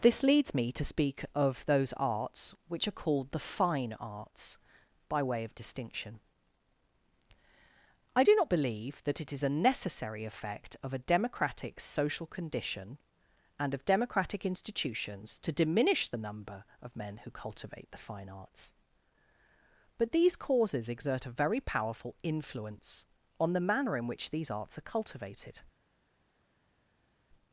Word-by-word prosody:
This 235 +3 +8
leads 280 - +6
me 120 -2 +1
to 145 - -1
speak 140 -1 +2
of 135 -3 +1
those 135 -4 +4
arts - - +1
which 170 +3 0
are 210 - -5
called 140 -4 -1
the 160 - -3
fine 145 - 0
arts, 105 -3 +1 0.5
by 150 - 0
way 125 -4 -1
of 115 - -10
distinction. 115 -2 -2 1.9
I 255 - +8
do 415 - +9
not 395 -7 +3
believe 135 -5 -1
that 145 - 0
it 150 -2 -3
is 140 0 -1
a 140 - +2
necessary 150 - +2
effect 105 -1 -7
of 135 0 -6
a 135 - -3
democratic 175 - 0
social 150 +2 +1
condition 125 - -5 0.6
and 140 -1 -2
of 135 -1 -6
democratic 195 -1 +2
institutions 110 - -2
to 165 - -2
diminish 170 - +4
the 120 - -6
number 105 -2 -10 0.2
of 125 0 -15
men 105 -2 -9
who - - -13
cultivate - - -7
the - - -16
fine 100 -1 -12
arts; 95 0 -3 1.2
but 230 0 +1
these 340 +1 +6
causes 215 - +1
exert 130 +2 -2
a 125 - -9
very 215 - +1
powerful 115 - -4
influence 130 -10 -2 0.3
on 165 +2 +2
the 180 +1 0
manner 240 - +2
in 120 - -4
which 120 - -2
these 155 -4 -2
arts 105 +7 -5
are 155 - -12
cultivated. 220 -1 -4
140 Hz, 140 wpm, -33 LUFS, 115-180 Hz, 1.9 s, do